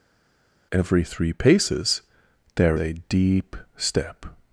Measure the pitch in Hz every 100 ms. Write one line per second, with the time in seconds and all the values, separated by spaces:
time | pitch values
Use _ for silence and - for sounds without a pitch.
0 | _ _ _ _ _ _ _ 92 90 90
1 | 85 - 82 - 127 190 - 71 - -
2 | _ _ _ _ _ - 85 78 80 82
3 | - 92 95 95 - - - - - -
4 | - - - - _